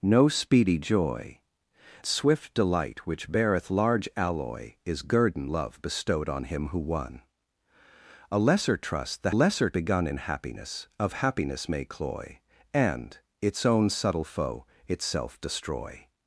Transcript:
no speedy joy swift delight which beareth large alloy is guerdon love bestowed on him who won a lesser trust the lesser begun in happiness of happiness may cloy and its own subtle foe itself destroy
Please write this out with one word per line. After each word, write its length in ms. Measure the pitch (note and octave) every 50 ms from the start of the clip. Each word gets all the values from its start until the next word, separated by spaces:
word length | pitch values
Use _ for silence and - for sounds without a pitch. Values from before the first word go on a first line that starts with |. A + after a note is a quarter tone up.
| -
no 240 | G2 A2 A#2+ C#3 D3+
speedy 500 | - - - _ C3+ B2 A2+ F#2 F2 D#2
joy 600 | C#2+ - A2 G2+ E2+ C#2 A#1+ A1+ - - - _ _ _ _ _ _ _ _ _ - - - - -
swift 500 | - - - - C#3+ D#3 - - - _
delight 520 | A#2 G#2 F2+ F2 E2+ D2+ A1 - - -
which 240 | E2+ D#2+ - - -
beareth 400 | E2 A2 A2+ G#2+ G2 F2 - -
large 380 | F#2+ G2 G#2+ A#2 A#2+ A2 F#2 - _
alloy 580 | G#2 F#2 F2 E2+ D#2 C2+ A#1 A#1+ - A#1 A1 _ _ _
is 180 | F2 E2 D2
guerdon 480 | - - - A#2 A#2+ G#2+ - C#2+ C#2
love 340 | C#2 D#2 D#2+ C#2+ A1+ - -
bestowed 480 | - E2+ - - - - F2 D#2 D2+ D2
on 160 | C#2 C#2 C2
him 220 | C#2 D#2+ D2 D2+
who 100 | C#2+ D#2 F2
won 440 | D2 D#2 E2 D2+ C2 - - B1+ _ _ _ _ _ _ _ _ _ _ _ _ _ - - - - - - - - _
a 60 | G2+ G#2
lesser 400 | G#2+ C3 F3 G3+ - - G#2 -
trust 460 | - - - D2 C2 - - - -
the 80 | F#2+
lesser 400 | G2 A2+ D3 G3+ - - B2 F#2
begun 360 | - F#2 E2 E2 G2 F2+ F2
in 120 | D2+ C#2
happiness 680 | C#2 - - D2+ C#2 - C2 A1+ G1+ - - - - - _ _ -
of 140 | G#2 F#2+ -
happiness 560 | - - C3+ - - D#2 C#2 C2+ - - -
may 160 | D#2+ C#2+ C2+
cloy 540 | _ - - D#2 C2+ A1 G#1 A1+ - - _ _ _ _ _ _ _ -
and 440 | C#3+ B2+ G2 C2+ A#1+ A#1+ A#1+ - - _ _ _ _
its 240 | - G#2 - - -
own 240 | B2 A#2 A2 G#2+ G2+
subtle 360 | - - - G2+ E2+ E2 D#2
foe 400 | - - - D2 C2 A#1 A#1 - _ _ _ _
itself 520 | - F2+ - - - - D#2 A#1+ A#1+ - _
destroy 680 | - D2 - - - - D2 A#1+ - - B1 - - _ _ _ _